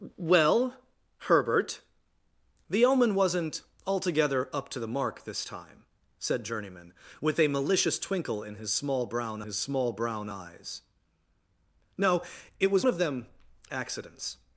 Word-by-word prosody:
"Well, 180 +9 +4 0.5
Herbert, - - +3 0.9
the 220 +4 +2
omen 250 -3 +6
wasn't 180 -5 +1 0.2
altogether 155 -9 +1
up 140 -2 -4
to - - -6
the 115 - -5
mark 135 +5 -3
this - - -4
time," - - -13 0.3
said - - -2
Journeyman, 90 -4 -8 0.3
with 155 +1 0
a 155 -2 +6
malicious 140 +7 +2
twinkle 175 - -3
in 105 0 -11
his 105 -1 -4
small 135 -1 0
brown 115 -2 -4
his 105 -1 -5
small 130 -2 0
brown 110 -2 -4
eyes. 90 -4 -10 1.1
"No, 185 -3 +3 0.4
it 195 - +4
was 195 +5 +3
of 250 - +4
them 145 -9 -1 0.4
accidents." - - -6
140 Hz, 130 wpm, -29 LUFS, 110-185 Hz, 1.1 s, omen